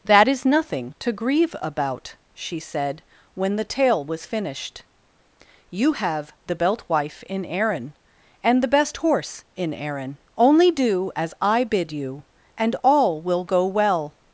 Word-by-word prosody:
'That 210 0 +8
is 265 -1 +1
nothing 265 - +1
to 240 - -2
grieve 275 +10 +1
about,' 145 -4 -5 0.2
she 170 - -7
said 145 -2 -5 0.3
when 190 +2 -1
the 220 - -1
tale 240 - +2
was 160 +2 -7
finished. 200 - -6 0.9
'You 255 - +1
have 155 - -4
the 175 - -2
belt 180 +7 0
wife 155 -2 -2
in 195 -1 -5
Erin, 175 - -2 0.5
and 245 +2 +4
the 265 - +1
best 290 +3 +2
horse 315 -4 -1
in 175 -5 -4
Erin. 140 -2 -7 0.2
Only 305 +9 +7
do 220 - 0
as 160 +1 -3
I 220 +5 +3
bid 190 -9 -2
you, 140 -1 -8 0.3
and 225 +2 0
all 260 - +5
will 180 +1 -1
go 180 0 +2
well. 190 -7 +1
190 Hz, 155 wpm, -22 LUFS, 155-245 Hz, 0.9 s, That